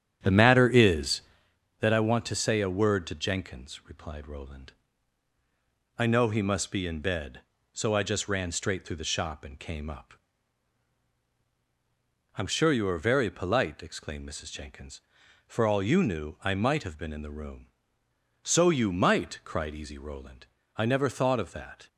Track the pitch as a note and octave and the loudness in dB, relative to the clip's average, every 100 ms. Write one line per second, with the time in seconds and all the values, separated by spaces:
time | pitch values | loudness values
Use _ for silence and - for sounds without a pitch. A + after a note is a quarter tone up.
0 | _ _ G2 G2 A#2 B2+ B2 B2 G#2+ D#2+ | _ _ 4 8 10 8 8 8 6 4
1 | C#2 - - _ _ _ _ _ A2 A2 | -2 -6 -8 _ _ _ _ _ 2 2
2 | A2 A#2 - G2+ - G#2+ G2 F2+ G#2+ G2+ | 2 0 -2 -4 0 0 0 2 2 2
3 | E2 D#2 - F#2+ - B1+ C2 - - - | -2 -6 -4 -4 -6 -16 -16 -20 -18 -16
4 | - D2 D2 C#2+ C2+ C2+ C2+ _ _ _ | -12 -12 -12 -12 -12 -16 -20 _ _ _
5 | _ _ _ _ _ _ _ _ _ - | _ _ _ _ _ _ _ _ _ -2
6 | A#2 A#2 A#2+ G#2+ G2 G2 - G#2 F2+ D#2+ | 2 4 4 2 0 0 -2 -4 -4 -2
7 | F#2 E2+ C#2+ - _ _ _ - A#2 G#2 | -2 -4 -6 -16 _ _ _ -4 0 0
8 | G2+ G#2 - F#2+ F2+ - - F#2 - D#2+ | 0 -2 -2 -4 -2 -4 -4 -4 -6 -8
9 | - - E2+ D2+ C#2+ C2+ - D#2+ D2 D2 | -4 -4 -4 -8 -14 -14 -10 -10 -8 -12
10 | - - _ _ _ _ _ _ _ _ | -16 -20 _ _ _ _ _ _ _ _
11 | _ _ _ _ _ _ _ _ _ _ | _ _ _ _ _ _ _ _ _ _
12 | _ _ _ - G2 - D#3+ B2+ G2 F2 | _ _ _ -8 -4 0 2 2 0 -2
13 | D#2 C#3 G#2+ - F2+ A#2+ F#2 D2+ E2+ - | 0 0 0 -4 -2 0 0 -6 -16 -14
14 | - D2 C#2 - D#2+ - C#2+ - C2+ - | -12 -12 -12 -14 -14 -14 -16 -18 -18 -20
15 | _ _ _ _ _ - A2 G#2 G2 F3+ | _ _ _ _ _ 0 2 2 2 2
16 | D3+ D#2+ D2+ - F#2+ G2 A#2+ D3+ F2+ D2+ | 2 -2 -6 -6 -4 0 0 0 -6 -10
17 | E2 D2+ D2+ D2 D2 C2 C2 _ _ _ | -10 -8 -10 -10 -12 -14 -20 _ _ _
18 | _ _ _ _ - - F3 C#3+ G#2+ F2+ | _ _ _ _ 0 4 4 4 0 4
19 | D3 G#3+ E2 - - E2+ D#2 D2+ C#2+ C#2+ | 4 2 -2 -12 -8 -6 -6 -8 -12 -12
20 | C#2+ C#2 C2+ C2 - _ _ - A2+ C3+ | -12 -12 -14 -20 -20 _ _ -4 0 2
21 | C#3 - B2+ B2+ F2 D#2 C2+ - - | 0 0 0 0 -2 -10 -14 -18 -20